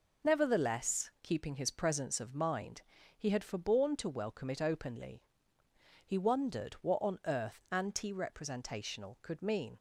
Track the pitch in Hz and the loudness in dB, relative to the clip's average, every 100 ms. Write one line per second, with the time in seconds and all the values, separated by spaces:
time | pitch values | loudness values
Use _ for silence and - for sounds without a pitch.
0 | _ _ 302 302 294 214 123 117 - - | _ _ 4 6 6 6 4 2 0 -2
1 | - _ - 156 156 139 131 - 165 147 | -4 _ -2 -2 -2 -2 -2 2 0 2
2 | 127 - 117 139 160 127 95 113 _ - | -2 -4 -4 -2 0 0 -6 -14 _ -20
3 | - _ 214 202 - 185 185 233 285 294 | -20 _ 2 2 0 -4 4 4 6 2
4 | 196 127 104 - 131 135 156 160 135 117 | -2 -2 -4 -4 -6 0 0 0 -4 -6
5 | 131 120 _ _ _ _ _ _ _ - | -10 -14 _ _ _ _ _ _ _ -20
6 | _ 190 196 262 269 123 - - 156 185 | _ 2 2 2 0 -2 -6 -4 0 2
7 | 208 185 - 135 110 - _ 185 196 - | 0 -2 -2 0 -2 -8 _ -2 -2 -4
8 | 208 190 180 - 147 123 - 110 - - | -6 -4 -6 -6 -8 -8 -6 -8 -6 -8
9 | 98 113 - 160 196 214 110 123 | -10 -14 -8 -4 -2 -2 -4 -10